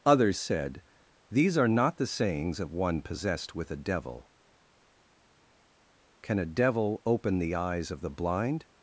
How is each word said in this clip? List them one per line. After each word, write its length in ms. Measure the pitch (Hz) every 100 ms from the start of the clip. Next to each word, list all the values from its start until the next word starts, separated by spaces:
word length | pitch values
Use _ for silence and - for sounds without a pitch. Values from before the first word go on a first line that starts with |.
Others 340 | 147 143 107 90
said, 420 | - 87 71 67 - _ _ _ _
These 280 | 117 180 160
are 100 | 120
not 320 | 113 135 -
the 80 | 131
sayings 520 | - 107 76 82 82
of 140 | 80
one 300 | 85 92 80
possessed 520 | - 82 98 82 -
with 160 | 80 82
a 60 | 73
devil. 560 | 71 90 64 60 - _ _ _ _ _ _ _ _ _ _ _ _ _ _ _ _ _ _ _
Can 160 | - 101
a 80 | 82
devil 540 | 82 127 113 104 110
open 340 | 113 117 107 92
the 160 | 85
eyes 360 | 87 90 87 80
of 100 | 80
the 100 | 76
blind? 560 | 71 85 90 120 156 - _